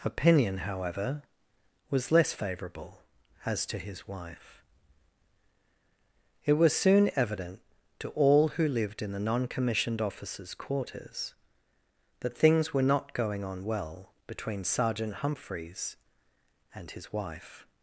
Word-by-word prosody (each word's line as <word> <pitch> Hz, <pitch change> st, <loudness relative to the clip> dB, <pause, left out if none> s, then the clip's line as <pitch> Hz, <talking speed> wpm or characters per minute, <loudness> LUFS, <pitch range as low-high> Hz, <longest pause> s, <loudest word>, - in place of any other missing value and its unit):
Opinion, 140 Hz, -13 st, +4 dB
however, 100 Hz, +9 st, -4 dB, 0.7 s
was 135 Hz, -1 st, -1 dB
less 165 Hz, -3 st, +6 dB
favourable 95 Hz, -3 st, -8 dB, 0.4 s
as -, -, 0 dB
to -, -, -5 dB
his 100 Hz, -2 st, -10 dB
wife. 90 Hz, -4 st, -12 dB, 1.8 s
It 145 Hz, -, +6 dB
was 160 Hz, 0 st, +6 dB
soon 200 Hz, +1 st, +6 dB
evident 105 Hz, -8 st, -2 dB, 0.4 s
to -, -, -6 dB
all 145 Hz, +1 st, +6 dB
who 160 Hz, +1 st, +1 dB
lived 110 Hz, -7 st, -2 dB
in 105 Hz, -2 st, -4 dB
the 100 Hz, -, -5 dB
non 115 Hz, +5 st, 0 dB
commissioned 120 Hz, -2 st, 0 dB
officers' 105 Hz, -3 st, -6 dB
quarters 135 Hz, -2 st, -6 dB, 0.9 s
that 125 Hz, -1 st, -4 dB
things 160 Hz, 0 st, +5 dB
were 135 Hz, -1 st, +2 dB
not 140 Hz, +1 st, +2 dB
going 105 Hz, -4 st, -2 dB
on 95 Hz, 0 st, -7 dB
well 100 Hz, -8 st, -6 dB
between 100 Hz, -3 st, -6 dB
Sergeant 110 Hz, +1 st, 0 dB
Humphreys 95 Hz, -, -5 dB, 0.8 s
and -, -, -12 dB
his -, -, -12 dB
wife. -, -, -8 dB
115 Hz, 120 wpm, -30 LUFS, 100-140 Hz, 1.8 s, less